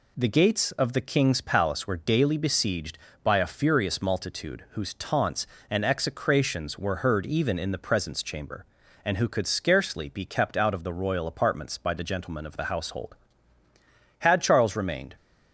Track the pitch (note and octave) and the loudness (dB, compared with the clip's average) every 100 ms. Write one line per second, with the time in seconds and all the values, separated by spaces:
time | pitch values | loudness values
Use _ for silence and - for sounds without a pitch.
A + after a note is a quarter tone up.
0 | _ - B2 C#3+ F#3+ G#3+ - - B2+ B2+ | _ -2 2 4 4 4 -4 0 0 0
1 | - D3+ C3+ B2+ - A#2 E2 D2 - F2 | 0 2 4 2 2 2 2 -2 -4 -2
2 | - A2+ C#3+ D#3 D3+ - G#2+ F2 D2+ - | 2 4 4 2 0 0 0 -2 -6 -14
3 | - _ G#2+ G2+ F2 - D3 D3 F#2 - | -20 _ 2 2 0 0 2 4 2 -2
4 | F#2+ F#2 F#2 - D#2 B1 - - G2 - | 0 -2 -4 -10 -10 -12 -10 -8 -8 -8
5 | - D3 G2+ - - - - G#2 G#2+ C3+ | -2 0 0 -2 -10 -14 -4 -2 0 0
6 | - - - C#3+ C3+ E2+ D2 - G2+ F#2 | -2 -4 2 2 2 -4 -8 -6 -4 0
7 | C3 G#2 F#2 D#3 C#3+ F2 F#2 F#2 - A2 | 2 0 0 -2 0 -2 -2 -4 0 0
8 | E2 C#2+ - D#2 C#2+ - - _ _ _ | 0 -8 -8 -10 -10 -14 -16 _ _ _
9 | G#2 F#2+ A#2 - F#2+ - - F#3+ - - | -4 -2 -2 -2 -2 -2 2 2 2 -8
10 | D2 G2+ F#2 - G#2+ F#2 G#2+ F#2+ F2 F2 | -8 -8 -4 0 0 2 0 0 -4 -2
11 | F#2+ F#2 D#2+ - A#2 D2+ C#2+ - F2 E2+ | 0 0 -2 0 0 0 -8 -4 -4 -4
12 | E2+ F#2+ F2 D#2 D#2 - D#2 E2+ - - | -4 -6 -6 -10 -8 -8 -4 -4 -4 -8
13 | - - _ _ _ _ _ _ _ _ | -12 -18 _ _ _ _ _ _ _ _
14 | _ _ E3+ F3 - D3 A2+ G#2+ F#2+ C2+ | _ _ 4 4 6 6 6 0 -4 -4
15 | C2+ - _ _ _ | -8 -16 _ _ _